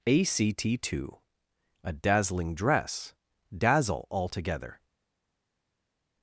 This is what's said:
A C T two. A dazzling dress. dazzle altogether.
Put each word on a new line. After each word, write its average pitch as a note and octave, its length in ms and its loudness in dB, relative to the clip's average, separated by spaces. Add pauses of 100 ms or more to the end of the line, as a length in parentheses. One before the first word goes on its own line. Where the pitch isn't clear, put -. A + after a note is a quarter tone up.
A D3 160 4
C G#2+ 280 2
T A#2 280 -2
two. - 400 -6 (640)
A E2+ 100 -4
dazzling F2+ 600 2
dress. A2 580 -2 (420)
dazzle G#2 540 2
altogether. E2+ 720 -4 (1400)